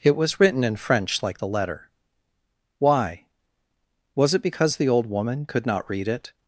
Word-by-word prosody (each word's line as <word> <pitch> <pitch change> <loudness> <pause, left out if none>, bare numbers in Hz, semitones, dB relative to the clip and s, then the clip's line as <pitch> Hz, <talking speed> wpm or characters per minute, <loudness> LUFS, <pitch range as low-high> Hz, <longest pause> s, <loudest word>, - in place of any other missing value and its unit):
It 145 -1 +6
was 160 +1 -1
written 195 -10 +5
in 110 -3 -1
French 105 -3 0
like - - -5
the - - -5
letter. - - -5 0.9
Why? 130 - +2 0.9
Was 140 +1 +4
it 190 - +1
because 160 -4 +1
the 145 -4 +1
old 120 -2 +3
woman 115 +8 -4
could 120 -5 -4
not - - -2
read 95 0 -5
it? 115 +2 -5
130 Hz, 175 wpm, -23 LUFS, 110-145 Hz, 0.9 s, It